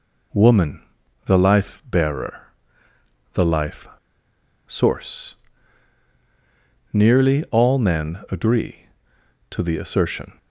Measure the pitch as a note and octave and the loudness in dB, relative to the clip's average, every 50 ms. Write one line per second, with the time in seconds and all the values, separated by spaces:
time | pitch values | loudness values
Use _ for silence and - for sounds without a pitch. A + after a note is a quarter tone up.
0 | _ _ _ _ _ _ - G#2 G#2 A#2+ A#2+ G2+ E2+ D2 F2 D#2 _ _ _ _ | _ _ _ _ _ _ 0 4 4 6 6 4 2 0 -4 -14 _ _ _ _
1 | _ _ _ _ _ - G2 F2+ F#2 F#2+ G2+ G#2 G2 - - - _ B2+ G2 F2+ | _ _ _ _ _ 0 2 4 4 4 2 2 0 -4 -14 -20 _ -4 -2 -2
2 | D#2+ D2+ C#2+ C2 A#1+ - - - - _ _ _ _ _ _ _ _ _ _ _ | -2 -2 -4 -6 -8 -10 -12 -16 -20 _ _ _ _ _ _ _ _ _ _ _
3 | _ _ _ _ _ _ _ - F2+ E2 E2 D#2 D2+ D2+ - - - - - _ | _ _ _ _ _ _ _ 0 0 2 0 0 -2 -6 -8 -16 -20 -20 -20 _
4 | _ _ _ _ _ _ _ _ _ _ _ _ _ _ - - - G#2 C#2+ - | _ _ _ _ _ _ _ _ _ _ _ _ _ _ -4 0 0 0 0 -2
5 | - - - - - - - _ _ _ _ _ _ _ _ _ _ _ _ _ | -8 -14 -12 -12 -14 -18 -20 _ _ _ _ _ _ _ _ _ _ _ _ _
6 | _ _ _ _ _ _ _ _ _ _ _ _ _ _ _ _ _ _ - G#2 | _ _ _ _ _ _ _ _ _ _ _ _ _ _ _ _ _ _ 0 2
7 | G#2 A2+ A#2+ C3 C3+ C3+ C3+ C#3+ - _ - A2+ A#2+ B2 C3+ C3+ A#2 F#2 E2 D#2 | 4 4 4 4 2 2 0 -2 -4 _ 0 2 2 2 2 0 0 0 -2 -2
8 | D#2 D#2 E2+ G2 - - F#2+ E2+ - G#2+ A#2+ - A#1 G#1 - _ _ _ _ _ | -4 -6 -10 -12 -10 -10 -8 -2 -2 0 0 0 -2 -6 -12 _ _ _ _ _
9 | _ _ _ _ _ _ _ _ _ _ - - F2 E2+ D#2+ D#2 F#2 - - G2+ | _ _ _ _ _ _ _ _ _ _ -8 -6 -4 -4 -4 -4 -6 -4 -2 -2
10 | F2 - - - - - - _ _ _ | -2 -2 -4 -12 -14 -16 -20 _ _ _